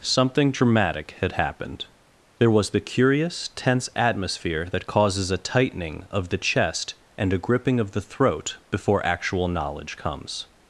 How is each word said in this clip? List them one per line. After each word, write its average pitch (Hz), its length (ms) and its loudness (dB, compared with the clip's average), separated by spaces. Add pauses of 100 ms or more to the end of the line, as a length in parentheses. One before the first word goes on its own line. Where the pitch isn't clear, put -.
Something 135 480 2
dramatic 107 680 2
had 92 120 -2
happened. - 520 -4 (540)
There 117 100 6
was 107 220 4
the 104 100 0
curious 139 720 0
tense 127 400 0
atmosphere 92 760 -2
that - 160 -4
causes 98 460 2
a 92 40 0
tightening 87 720 -2
of 92 200 -4
the 95 100 -2
chest - 560 -2 (220)
and 95 160 0
a 95 60 0
gripping 123 400 2
of 101 140 -2
the 101 80 -2
throat - 560 -2 (120)
before 101 340 0
actual 90 440 -2
knowledge 73 500 -4
comes. - 520 -8 (220)